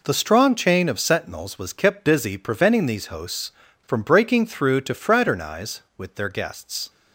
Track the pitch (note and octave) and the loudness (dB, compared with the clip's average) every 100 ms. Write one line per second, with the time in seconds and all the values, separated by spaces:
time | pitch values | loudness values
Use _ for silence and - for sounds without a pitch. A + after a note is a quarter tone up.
0 | - C#3 - A3 C4+ A#3 F#3 F3+ F3 A2 | -2 -4 4 4 4 2 2 2 2 -2
1 | - D#3+ F#2 E2 F#2 - F#2 - G3 G3 | 0 0 0 -10 -10 -10 -10 2 0 2
2 | D3 D#3 G#2+ F#2+ - A2 F#3+ A#3 C#3+ G#2 | 2 2 0 -6 -6 2 4 4 0 -4
3 | - E2+ F2 - - _ _ _ _ A#2+ | -6 -10 -8 -8 -10 _ _ _ _ -4
4 | A2 F3 A3+ A#3+ A3+ - C3+ C3 B2+ B2 | 4 4 4 0 0 -2 0 0 -2 -6
5 | - A#3 A#3 G2+ D#2 D#2 G2+ - _ - | 0 2 2 -2 -6 -10 -10 -12 _ -14
6 | F#2 - G2+ A2+ E2 - - - - _ | -14 -8 -6 -6 -8 -10 -12 -10 -12 _
7 | _ | _